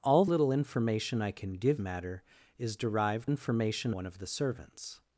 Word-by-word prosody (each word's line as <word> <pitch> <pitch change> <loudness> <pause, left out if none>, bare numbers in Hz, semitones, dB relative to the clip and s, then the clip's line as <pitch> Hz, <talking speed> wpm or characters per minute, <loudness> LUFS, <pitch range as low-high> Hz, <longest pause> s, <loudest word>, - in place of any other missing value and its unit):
"All 150 +8 +8
little 155 -7 +4
information 115 -5 0
I 100 - -1
can 95 -1 -8
give 135 +9 +2
matter 90 -1 -6 0.4
is 115 -3 -3
derived 110 +3 0
information 115 -5 0
one 95 -3 -5
of 95 0 -12
the 95 -1 -11
servants. 125 +6 -5
110 Hz, 160 wpm, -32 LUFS, 100-135 Hz, 0.4 s, All